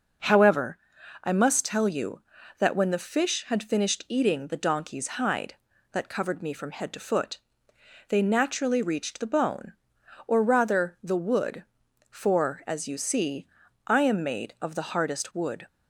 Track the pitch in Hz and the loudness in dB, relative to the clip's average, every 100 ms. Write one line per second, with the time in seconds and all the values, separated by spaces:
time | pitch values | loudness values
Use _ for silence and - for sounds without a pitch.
0 | _ _ - 208 208 143 123 - _ _ | _ _ 4 8 8 6 -4 -10 _ _
1 | - - - 185 254 - - 214 214 151 | -20 -8 -2 4 4 2 0 0 0 0
2 | 101 - _ - - - 196 190 190 175 | -6 -8 _ -20 -20 -2 0 2 0 0
3 | - 294 349 - - 220 - 208 202 - | -2 -2 0 -4 -4 -4 0 0 0 -2
4 | - 247 240 147 139 156 175 151 165 135 | -4 0 0 0 -4 -4 -2 -2 -4 -10
5 | 131 - 240 135 50 - _ _ _ 185 | -8 -4 -2 -2 -6 -14 _ _ _ -6
6 | - - 185 170 160 139 147 - 143 - | -6 -6 -4 -4 -6 -8 -10 -10 -10 -10
7 | - 202 - - _ _ _ _ - - | -2 -2 -2 -10 _ _ _ _ -20 -20
8 | _ 202 196 226 277 - 262 247 175 156 | _ 0 4 2 2 0 0 0 0 -2
9 | - - 226 302 208 - - - _ _ | -6 -8 -2 0 0 -2 -12 -20 _ _
10 | - - - 226 220 254 226 196 175 _ | -20 -20 0 2 4 4 4 2 0 _
11 | 175 185 175 240 - - - _ _ _ | -2 -2 2 0 0 -6 -18 _ _ _
12 | _ - 208 180 147 - - 156 143 139 | _ -2 2 2 2 -4 -8 -8 -6 -6
13 | - 254 156 139 - _ _ _ - 240 | -2 0 0 -4 -12 _ _ _ 0 4
14 | 285 202 151 113 113 - 165 160 151 175 | 4 2 0 -4 -8 -8 -6 -6 -4 -2
15 | 156 143 - 165 160 113 - _ | -2 -2 -6 -4 -4 -6 -12 _